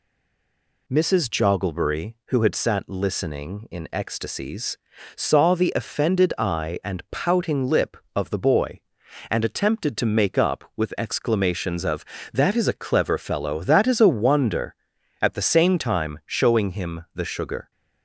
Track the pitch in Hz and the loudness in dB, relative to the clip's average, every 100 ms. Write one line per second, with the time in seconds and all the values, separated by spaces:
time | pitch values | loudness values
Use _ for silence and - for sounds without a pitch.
0 | _ _ _ _ _ _ _ _ _ 131 | _ _ _ _ _ _ _ _ _ 0
1 | 160 185 131 - 107 95 90 78 76 78 | 4 2 0 2 2 2 0 0 0 0
2 | 98 - _ 123 110 - 117 101 - 95 | -6 -12 _ 2 2 0 -2 -2 -4 -4
3 | 95 - 85 73 73 104 110 87 80 - | -2 -2 -6 -6 -6 -10 -10 -10 -6 -6
4 | - - 76 - 67 95 - - _ - | -6 -8 -10 -8 -8 -6 -8 -10 _ -20
5 | - - - 151 165 180 180 - - - | -20 -10 2 4 4 2 0 0 -6 -2
6 | 156 185 180 - 107 80 80 87 101 95 | 0 4 2 2 -2 0 -2 -6 -6 -8
7 | - - - 180 165 143 131 147 - - | -8 -6 -2 0 0 -2 2 2 0 -6
8 | _ - 95 98 131 117 71 - _ _ | _ -4 -2 0 2 2 2 -8 _ _
9 | _ - - 113 110 - 202 220 147 110 | _ -20 -4 -2 -2 0 0 0 -4 -2
10 | 117 110 101 - 92 69 - - 107 - | 0 2 2 2 0 -2 -10 -4 -4 -4
11 | 110 - - 104 95 87 92 85 87 78 | -6 -4 -2 0 0 0 -4 -2 -2 -4
12 | - - - 113 156 226 156 - - 107 | -8 -18 -6 0 2 2 0 -2 0 2
13 | 87 80 - 76 73 78 95 160 233 233 | 2 -2 -2 -4 -2 -4 2 4 4 4
14 | 208 113 117 147 123 80 62 _ _ _ | 4 4 2 2 2 0 -4 _ _ _
15 | _ _ 104 - - 165 175 185 120 92 | _ _ -2 0 0 2 4 2 0 0
16 | 78 76 _ - 123 117 101 95 87 82 | -2 -6 _ 2 4 4 2 -2 -4 -6
17 | - - 85 - 76 64 - _ _ _ | -10 -8 -6 -4 -6 -6 -8 _ _ _